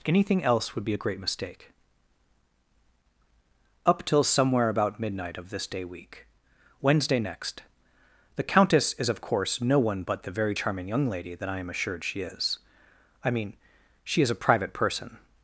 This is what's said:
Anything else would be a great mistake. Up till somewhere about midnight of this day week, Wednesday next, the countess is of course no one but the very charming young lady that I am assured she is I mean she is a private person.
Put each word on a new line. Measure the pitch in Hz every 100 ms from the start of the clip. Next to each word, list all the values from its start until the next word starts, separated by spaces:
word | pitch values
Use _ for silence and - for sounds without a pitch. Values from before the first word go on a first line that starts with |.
Anything | - 185 196 190
else | 135 117 -
would | -
be | 104
a | 104
great | 110 95
mistake. | 95 - 90 - - _ _ _ _ _ _ _ _ _ _ _ _ _ _ _ _ _ _ _ _ _
Up | - 175
till | - 147
somewhere | 139 - 131 127 113
about | 107 107 104
midnight | 110 95 87 90
of | 90
this | 98 -
day | 95
week, | 90 90 - - - _ _ _ _ _
Wednesday | 135 156 135 131
next, | 98 82 - - - _ _ _ _ _ _
the | -
countess | - 190 190 156 -
is | - 117
of | 110
course | - 107 95 -
no | 120 143
one | 110 98
but | 90 98
the | -
very | 95 107
charming | 101 113 95 92
young | 117 139
lady | 92 90
that | 87 95
I | 95
am | 90
assured | 87 - 87
she | - 101
is | 90 - - - _ _ _ _ _ _
I | 127
mean | 120 101 - _ _ _ _
she | - -
is | 123
a |
private | 113 - 117 95
person. | - 107 - 104 - _ _